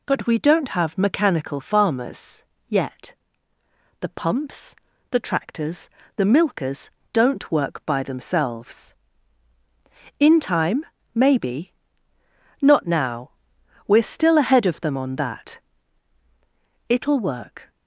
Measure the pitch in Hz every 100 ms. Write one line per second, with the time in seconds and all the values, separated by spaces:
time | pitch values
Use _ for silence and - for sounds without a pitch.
0 | - 277 - 233 285 330 294 180 160 -
1 | 196 - 202 170 - 143 - 208 202 131
2 | 123 - - - _ _ _ 208 143 _
3 | - _ _ _ _ _ _ _ _ _
4 | - - 170 233 302 - - - _ _
5 | _ 247 - 175 - - 151 180 - _
6 | - - 196 269 330 - 135 139 - _
7 | _ 226 247 269 - 160 139 - - 139
8 | 135 131 - 170 135 117 120 - - _
9 | _ _ _ _ _ _ _ _ _ _
10 | - _ 294 320 - 170 160 254 - _
11 | _ 226 269 262 127 127 190 _ _ _
12 | _ _ _ _ _ _ 277 294 170 170
13 | 127 120 127 _ _ _ _ _ - 208
14 | - - 320 320 247 262 190 - 156 135
15 | 131 131 131 113 - - _ _ _ _
16 | _ _ _ _ _ _ _ _ _ 247
17 | 285 285 202 123 104 - - _